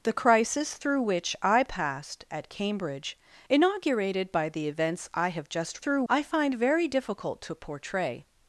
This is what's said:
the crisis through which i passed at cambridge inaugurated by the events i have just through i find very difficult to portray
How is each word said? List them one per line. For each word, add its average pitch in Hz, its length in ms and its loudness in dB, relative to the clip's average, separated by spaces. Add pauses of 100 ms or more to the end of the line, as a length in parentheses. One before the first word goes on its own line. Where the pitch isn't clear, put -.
the 220 100 0
crisis 233 600 4
through 277 280 0
which 185 400 -2
i 220 200 6
passed 147 680 -6
at 151 180 -8
cambridge 190 680 -6 (300)
inaugurated 262 840 2
by 160 180 0
the 156 200 -2
events 160 440 -2
i 175 180 0
have 160 180 -6
just - 320 -6
through 277 320 0
i 285 140 2
find 294 320 0
very 285 340 2
difficult 226 540 -4
to 156 120 -8
portray 147 680 -6 (220)